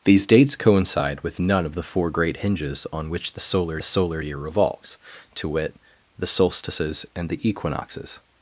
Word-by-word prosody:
These 100 0 +6
dates 135 +7 +7
coincide 95 -9 +2
with - - -8
none 95 0 +1
of 75 0 -8
the 85 - -5
four 85 +2 -2
great 80 +1 -1
hinges 95 -9 -3
on 80 0 -7
which 85 +1 -4
the - - -14
solar 85 -4 +1
solar 85 -4 +1
year 75 -2 -8
revolves, 75 +2 -2 0.4
to - - -4
wit, - - -4 0.4
the - - -5
solstices 75 0 +3
and 85 -1 -7
the 100 - -5
equinoxes. 105 - -6
85 Hz, 170 wpm, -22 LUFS, 80-95 Hz, 0.4 s, dates